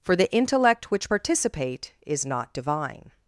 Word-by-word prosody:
For 185 - +3
the 185 - +2
intellect 240 0 +4
which 205 +1 -2
participate 205 - -1
is 145 -2 -1
not 135 -2 -5
divine. 150 +1 -5
185 Hz, 145 wpm, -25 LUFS, 140-235 Hz, -, intellect